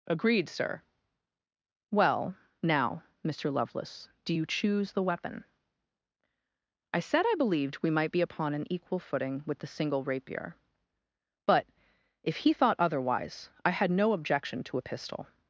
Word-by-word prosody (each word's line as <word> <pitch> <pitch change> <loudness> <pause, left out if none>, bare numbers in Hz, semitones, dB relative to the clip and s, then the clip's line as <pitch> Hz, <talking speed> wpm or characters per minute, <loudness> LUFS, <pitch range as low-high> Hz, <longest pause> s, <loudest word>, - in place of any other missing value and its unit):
Agreed, 190 +4 +3
Sir. - - -3 1.1
Well: 205 -2 +4 0.3
now, 150 -2 +2 0.2
Mister 155 -1 -2
Lovelace, 120 -5 -4 0.2
do 170 - 0
you 160 -1 +1
choose 205 +3 0
the 195 - +1
weapon. 175 -2 -3 1.5
I - - +2
said - - +3
I 465 - +4
believed 160 - +1
we 165 - +2
might 155 0 +2
be 175 - +3
upon 155 -3 -1
an 150 0 -3
equal 180 +1 -3
footing 135 -4 -4
with 150 -3 -4
the 160 - -9
single 140 -2 -2
rapier; 130 -1 -5 0.9
but, - - +6 0.6
if 160 - 0
he 310 - +8
thought 255 -8 +4
otherwise, 140 -8 0 0.2
I 175 - +6
had 190 0 +2
no 205 +5 +4
objection 150 -7 -1
to - - -5
a - - -4
pistol. - - -8
165 Hz, 145 wpm, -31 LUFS, 145-190 Hz, 1.5 s, he